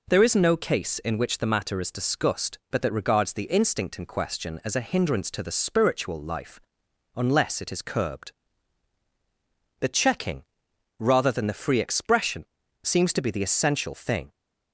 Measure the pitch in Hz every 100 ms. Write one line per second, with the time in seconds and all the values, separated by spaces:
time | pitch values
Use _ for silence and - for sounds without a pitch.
0 | - 185 233 208 170 165 - 131 - -
1 | 113 110 120 - 113 107 - 98 90 -
2 | - - 143 - - - _ 127 117 107
3 | 98 107 101 - 98 196 220 - 90 -
4 | 87 - 85 - 85 80 110 127 113 185
5 | 175 110 - - 92 - - 220 208 -
6 | - 80 78 80 62 - _ _ _ _
7 | _ - 123 147 - - 90 92 - 117
8 | 85 67 - _ _ _ _ _ _ _
9 | _ _ _ _ _ _ _ _ 131 -
10 | 262 - - 69 - _ _ _ _ _
11 | 113 131 131 123 107 104 - 123 - -
12 | - 226 - - - _ _ _ - 175
13 | 180 - 127 98 95 - 147 143 - 69
14 | - 104 71 _ _ _ _